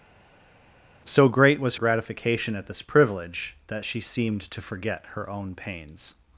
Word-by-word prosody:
So 140 -2 +7
great 140 +4 +6
was 125 -2 0
gratification 115 0 -1
at 100 -1 -9
this - - -9
privilege, 85 - +2
that 110 +2 -8
she 115 - -3
seemed 110 -4 -2
to 115 +4 -10
forget 105 -3 -6
her 105 -3 -8
own 100 -2 -9
pains. 80 -6 -11
110 Hz, 140 wpm, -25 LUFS, 95-115 Hz, -, So